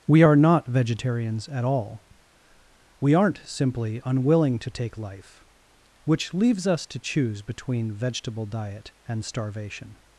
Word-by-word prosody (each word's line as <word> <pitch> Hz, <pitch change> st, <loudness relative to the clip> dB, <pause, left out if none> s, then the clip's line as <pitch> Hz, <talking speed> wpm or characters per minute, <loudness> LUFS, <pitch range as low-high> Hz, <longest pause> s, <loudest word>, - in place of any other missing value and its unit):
We 155 Hz, +2 st, +9 dB
are 150 Hz, -3 st, +9 dB
not 155 Hz, -1 st, +6 dB
vegetarians 120 Hz, -3 st, -2 dB
at 125 Hz, -3 st, -4 dB
all. 115 Hz, -6 st, -3 dB, 1.0 s
We 140 Hz, +2 st, +4 dB
aren't 180 Hz, 0 st, +3 dB
simply 120 Hz, -5 st, -3 dB
unwilling 130 Hz, 0 st, +3 dB
to 130 Hz, -, -8 dB
take 115 Hz, -3 st, -7 dB
life, 100 Hz, -3 st, -14 dB, 0.6 s
which 160 Hz, +2 st, 0 dB
leaves 205 Hz, -1 st, +2 dB
us 175 Hz, -6 st, 0 dB
to 130 Hz, -, -10 dB
choose 115 Hz, -6 st, -3 dB
between 115 Hz, -1 st, -5 dB
vegetable 115 Hz, 0 st, -6 dB
diet 105 Hz, -1 st, -10 dB
and 110 Hz, -3 st, -6 dB
starvation. 105 Hz, -3 st, -9 dB
125 Hz, 135 wpm, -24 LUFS, 110-145 Hz, 1.0 s, We